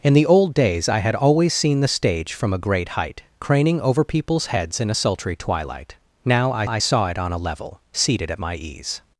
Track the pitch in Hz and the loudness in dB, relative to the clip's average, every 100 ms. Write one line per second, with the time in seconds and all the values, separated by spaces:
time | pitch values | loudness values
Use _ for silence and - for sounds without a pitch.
0 | 143 143 151 185 190 143 117 85 - 107 | 6 6 8 6 6 2 2 2 0 0
1 | 98 113 139 151 170 - 151 139 139 - | 0 2 4 4 2 2 0 2 0 0
2 | 117 82 80 - 107 92 101 95 87 - | 0 0 -6 -4 -2 -2 0 -2 -2 -6
3 | 78 - _ _ - 143 156 165 123 131 | -6 -8 _ _ 0 2 4 2 2 2
4 | 151 160 - 165 - 104 82 - 107 107 | 0 -2 0 -2 -2 -4 -4 -4 -2 0
5 | 117 95 98 82 - 85 73 67 69 - | 0 -2 -6 -6 -4 -4 -4 -12 -14 -20
6 | _ _ 127 120 127 117 104 113 - 123 | _ _ 0 2 0 -2 -4 -2 0 0
7 | 92 87 90 87 85 78 - - _ - | 0 -2 -4 -4 -6 -8 -12 -16 _ -4
8 | - 117 80 82 85 85 78 - - - | -2 -2 -4 -6 -6 -8 -12 -12 -12 -12
9 | _ | _